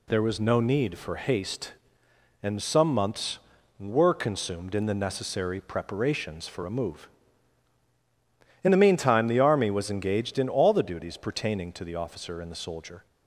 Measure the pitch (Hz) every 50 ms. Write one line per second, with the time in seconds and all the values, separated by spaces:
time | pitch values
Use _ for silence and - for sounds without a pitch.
0 | _ - 117 110 110 113 107 - 107 113 120 120 117 117 135 147 127 98 87 -
1 | - - 85 - - - 131 101 92 - - - - - - _ _ _ _ _
2 | _ _ _ _ _ _ _ _ - 101 104 101 - - - 156 160 165 139 107
3 | 98 101 107 - - - - - _ _ _ _ _ _ _ _ 98 101 110 139
4 | 170 180 170 - - 117 101 - - - 92 82 87 92 101 104 107 107 101 101
5 | 98 95 92 - - - - 104 92 90 90 95 - - - 95 87 - 101 95
6 | 117 143 151 - - 80 78 80 - - - - 87 90 110 131 123 95 76 -
7 | - - _ _ _ _ _ _ _ _ _ _ _ _ _ _ _ _ _ _
8 | _ _ _ _ _ _ _ _ _ _ _ _ - 185 190 185 202 202 185 -
9 | - 135 117 110 113 117 117 123 131 147 156 143 120 104 101 101 95 - 101 101
10 | 92 95 98 107 117 - - 139 131 127 - 135 156 202 220 196 131 - 87 82
11 | 78 85 - - - 110 - - - 107 107 98 87 87 87 - 92 85 85 85
12 | 85 82 - - - - 87 85 85 82 85 - - 90 82 80 - - 87 90
13 | _ _ _ _ _